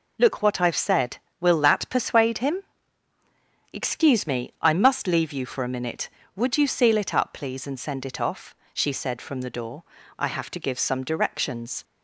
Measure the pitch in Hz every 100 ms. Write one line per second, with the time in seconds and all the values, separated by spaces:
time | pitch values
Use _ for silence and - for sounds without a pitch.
0 | _ - 226 - 208 - 175 - - -
1 | 123 - _ _ 175 165 147 - - 254
2 | - 226 226 226 262 370 - _ _ _
3 | _ _ _ _ _ _ _ - - -
4 | 320 233 - 127 123 _ 160 160 240 254
5 | - 170 160 139 127 - 123 127 123 -
6 | - _ _ - 247 294 285 - 233 214
7 | 202 151 - - 135 127 143 131 - 135
8 | 131 - 127 196 - _ _ - 151 135
9 | 139 123 - 131 127 120 117 143 _ -
10 | - - 139 135 - 165 139 123 - 131
11 | 131 160 196 - - 120 117 - - _